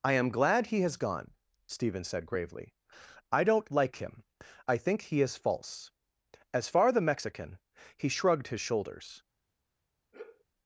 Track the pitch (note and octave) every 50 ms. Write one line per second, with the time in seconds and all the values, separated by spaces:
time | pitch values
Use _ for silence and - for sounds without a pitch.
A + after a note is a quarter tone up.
0 | - C3+ C3+ B2+ B2 B2+ A2 A2+ C3+ D#3+ G3+ A#3+ A3 - A3 G#3 F3+ E3+ - -
1 | - G#2+ F2 C#2 G1+ - _ _ _ _ _ _ _ - - - B2 A2+ F2 F#2+
2 | F2 - - F2+ E2 - - F2+ E2+ - - - - - _ _ _ _ - -
3 | - - - - _ _ - C#3 F3 G#3 A3 A3 G#3+ - C#3 C#3+ C#3 C3 - -
4 | - - - - _ _ _ _ - - - - - - B2 A2 - F3+ G3+ G#3+
5 | - - D#3 C#3+ C#3 B2+ - - _ A#2 F2+ - - - - - - - _ _
6 | _ _ _ _ _ _ - _ _ _ - B2+ - - - F3 G3+ B3 A#3+ A#3+
7 | E3+ D#3 C#3+ - - G#2+ - - F2 D2+ F#2 - _ _ _ - - - _ _
8 | - C#3 - - - F#3 E3+ D3 A#2 - B2 G#2 - - A#2+ G#2+ G2 - - -
9 | - - - - _ _ _ _ _ _ _ _ _ _ _ _ _ _ _ _
10 | _ _ _ - - A4+ - _ _ _ _ _ _